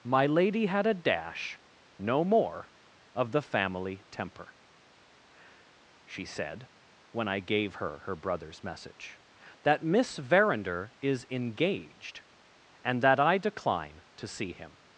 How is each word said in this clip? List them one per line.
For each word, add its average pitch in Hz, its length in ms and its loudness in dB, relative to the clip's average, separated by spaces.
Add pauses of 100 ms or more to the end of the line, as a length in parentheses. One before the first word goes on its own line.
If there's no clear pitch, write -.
My 131 220 4
lady 185 400 2
had 202 220 0
a 220 80 2
dash, 85 640 -2 (400)
no 123 240 2
more, 156 480 0 (420)
of 120 200 -2
the 147 80 2
family 95 680 -2
temper," - 460 -10 (1500)
"She - 200 -10
said, 85 440 -10 (420)
when 113 160 -4
I 98 120 0
gave 104 360 0
her 76 240 -6
her 95 160 -6
brother's 82 480 -6
message, - 560 -14 (440)
"that 147 200 4
Miss 190 360 2
Verinder 120 800 2
is 135 300 0
engaged, 123 920 -4 (600)
and 123 180 0
that 135 180 8
I 165 200 4
decline 85 640 -4 (140)
to 110 100 -10
see 95 260 -8
him." 82 240 -16 (200)